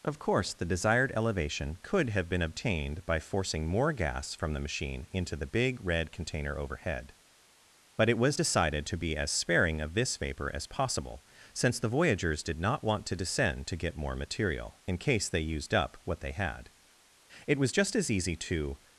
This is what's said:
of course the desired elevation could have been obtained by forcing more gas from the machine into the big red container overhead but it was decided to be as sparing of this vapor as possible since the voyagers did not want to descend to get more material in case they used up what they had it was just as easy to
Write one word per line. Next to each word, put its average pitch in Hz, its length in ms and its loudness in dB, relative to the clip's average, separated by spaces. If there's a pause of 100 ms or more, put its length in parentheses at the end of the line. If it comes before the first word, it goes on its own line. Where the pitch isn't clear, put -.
of 151 140 -2
course 156 360 2
the - 120 -4
desired 107 500 4
elevation 87 680 0
could 170 260 2
have 92 180 2
been 87 140 2
obtained 80 640 -2
by 82 140 2
forcing 85 480 -2
more 117 240 2
gas 71 420 -2
from 78 200 -2
the 71 60 -2
machine 69 520 -4
into 90 240 -2
the 76 100 -4
big 123 340 0
red 82 320 0
container 71 460 -4
overhead 67 560 -6 (880)
but 110 100 6
it 117 80 4
was 131 180 4
decided 78 540 2
to 87 140 -4
be 78 180 -2
as 73 140 -2
sparing 90 500 2
of 78 140 -4
this 117 240 0
vapor 69 360 -4
as - 120 -6
possible 73 580 -4 (300)
since - 260 2
the 117 80 0
voyagers 107 540 2
did 80 180 -4
not 110 240 0
want 107 220 0
to 95 100 -4
descend 87 520 0
to 92 80 -4
get 82 200 -4
more 69 200 -4
material 69 680 -4
in 90 120 -2
case 120 320 0
they 80 240 0
used 73 180 -4
up 95 320 2
what 85 160 -4
they 67 120 -6
had 65 360 -6 (800)
it 147 120 2
was 135 140 2
just 196 240 2
as 180 160 0
easy 90 240 2
to 73 440 -2 (200)